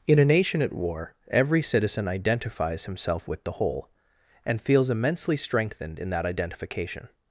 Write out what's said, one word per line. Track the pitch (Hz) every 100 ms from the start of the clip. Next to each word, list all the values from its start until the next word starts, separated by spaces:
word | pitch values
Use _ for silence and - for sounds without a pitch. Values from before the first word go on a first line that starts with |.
| -
In | 147
a |
nation | 143 165 196 165
at | 131
war, | - 87 80 82 _ -
every | - 139 160
citizen | - 110 104 - 98
identifies | 95 98 117 113 - 80 82
himself | - 92 - 85 -
with | 80
the | -
whole, | - 92 67 - _ _ _ _ _
and | - 117
feels | - 139 127
immensely | 110 127 170 - 147
strengthened | - 120 110 - 78 80
in | 92
that | 85
identification. | 87 90 87 - 92 - 85 - - _ _